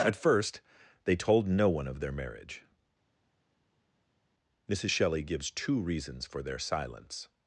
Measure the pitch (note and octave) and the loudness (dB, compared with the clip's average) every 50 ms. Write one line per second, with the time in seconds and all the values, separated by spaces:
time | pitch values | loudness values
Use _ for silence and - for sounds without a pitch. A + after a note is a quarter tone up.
0 | - A2 G#2 - - E3+ B2+ G#2 G#2+ - - - _ _ _ - - - _ _ | 2 2 0 4 4 4 6 6 4 0 -6 -10 _ _ _ -20 -20 -20 _ _
1 | _ - F#2 F2 - - G#2+ A2+ G#2+ F#2+ F#2 G2 G#2 G2 E2+ D2 C#2 C2+ C2 C2+ | _ 2 2 2 6 6 6 6 6 4 2 4 4 4 4 2 -2 -4 -6 -6
2 | - C#2 C#2 C#2 C2 A#1+ A1+ G#1+ - - - - _ _ _ _ _ _ _ _ | -6 -4 -4 -6 -6 -8 -10 -12 -14 -16 -16 -16 _ _ _ _ _ _ _ _
3 | _ _ _ _ _ _ _ _ _ _ _ _ _ _ _ _ _ _ _ _ | _ _ _ _ _ _ _ _ _ _ _ _ _ _ _ _ _ _ _ _
4 | _ _ _ _ _ _ _ _ _ _ _ _ _ - G2+ - - G2 - - | _ _ _ _ _ _ _ _ _ _ _ _ _ -2 -2 -2 0 -2 0 2
5 | G#2 E2+ D#2+ D#2+ D2+ D2 E2+ D2 - - _ - - - C#3+ B2 F2+ F2 E2+ D#2 | 2 2 2 -2 -2 -4 -4 -4 -4 -6 _ -6 -2 -2 0 0 0 0 -2 -2
6 | C#2 C2 C2 B1+ - - - C#2 C2+ C2 C2 B1+ - - F2 D#2 C#2 A#1+ A1+ G#1+ | -4 -8 -10 -12 -12 -8 -8 -8 -8 -6 -8 -8 -4 -4 -4 -4 -4 -8 -10 -14
7 | - - - - - _ _ _ _ | -16 -16 -16 -16 -16 _ _ _ _